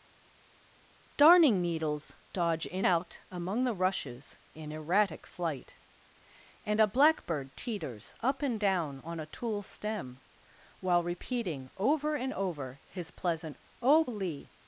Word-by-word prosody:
Darning 300 - +8
needles 160 -3 -2 0.2
dodge 170 -3 0
in 185 +2 -1
out 170 -1 +1
among 190 +8 -1
the 245 -3 0
rushes 150 -9 -2 0.2
in 155 -1 -8
erratic 170 +5 0
flight, 165 -6 -5 0.9
and 210 +1 0
a 215 - +7
blackbird 190 - +2
teeters 195 - -5
up 270 +3 0
and 250 -6 0
down 175 -9 0
on 165 +2 -6
a 155 - -5
tulle 215 +4 -3
stem 200 -11 -6 0.6
while 175 -2 +2
repeating 175 - -3
over 300 +8 +2
and 265 -2 -2
over 140 -9 -4
his 175 -4 -7
pleasant 165 -4 -3 0.2
"O 295 +6 +5
lee." 190 - -5
180 Hz, 125 wpm, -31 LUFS, 160-225 Hz, 0.9 s, Darning